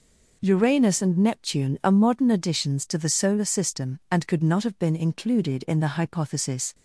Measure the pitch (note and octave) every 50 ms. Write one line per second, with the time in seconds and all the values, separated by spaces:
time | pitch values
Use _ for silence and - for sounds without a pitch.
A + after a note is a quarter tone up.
0 | _ _ _ _ _ _ _ _ - F#3+ F#3+ F#3 A3 B3 C#4 D4 B3 G3+ F3 -
1 | G3+ F#3 F3 E3+ G3+ A3+ A3 _ - - - D3 C3+ C3+ C#3+ - - F#3+ G3 G3+
2 | G#3+ A#3+ A#3+ - C4+ A#3+ A3+ F3+ - F3+ D#3 - - D3 C#3 C#3 - _ - E3
3 | D#3 D#3 - - - G3 G3+ G#3 G#3 - - G#3 E3+ - - - C3 B2+ C3 -
4 | _ _ F3+ F3 - - F3+ D#3 D#3+ D#3 E3+ G3 G#3 A#3 G3 _ F3+ D#3+ D#3+ D#3+
5 | E3 E3 D#3 - - A3 B3+ A3+ F#3 D3 C3 B2+ - - E3 D#3 D#3 D3 C#3 E3
6 | E3 - - E3+ D3+ - - C#3+ - - C3 B2+ - - - _